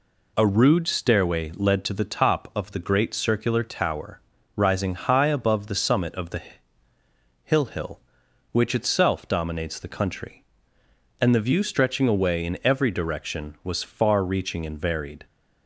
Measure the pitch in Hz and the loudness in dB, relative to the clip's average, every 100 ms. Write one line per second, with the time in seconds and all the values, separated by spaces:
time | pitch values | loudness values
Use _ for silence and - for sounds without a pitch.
0 | _ _ _ - 107 98 131 170 165 - | _ _ _ 0 2 6 6 6 0 -2
1 | - 107 90 85 78 85 101 98 - 101 | 2 4 4 0 -4 0 2 2 0 -4
2 | 107 - 127 85 - 107 95 95 87 98 | -4 0 0 0 -4 -8 -6 -8 0 0
3 | 113 - - 107 120 117 117 - 85 76 | 0 -2 -2 -2 0 -2 -4 -4 -2 -2
4 | - - _ _ _ - 98 95 95 90 | -8 -16 _ _ _ 0 2 2 -2 -4
5 | - 131 147 147 110 107 104 104 - 113 | 0 2 2 0 0 0 -2 -6 0 0
6 | 85 - 85 87 - - _ _ _ _ | 0 -6 -8 -8 -10 -20 _ _ _ _
7 | _ _ _ _ _ 156 135 - 78 - | _ _ _ _ _ 0 0 -6 -10 -12
8 | _ _ _ _ _ 120 120 120 - - | _ _ _ _ _ 0 2 0 -2 2
9 | 170 87 - 90 85 82 80 - 87 - | 2 0 -2 -2 -2 -4 -6 -10 -12 -4
10 | 98 - - - _ _ _ _ _ _ | -4 -4 -14 -16 _ _ _ _ _ _
11 | _ _ 123 117 110 170 202 - 131 - | _ _ 2 2 2 0 0 0 0 2
12 | 131 101 90 85 85 90 127 135 135 92 | 0 2 2 0 -2 -2 0 2 0 0
13 | 82 76 - 80 76 76 92 87 - _ | -4 -4 -6 -8 -10 -10 -8 -8 -8 _
14 | 107 104 92 95 92 85 80 78 87 80 | 2 2 0 -2 -4 -6 -6 -4 -4 -2
15 | 71 73 - _ _ _ | -6 -12 -20 _ _ _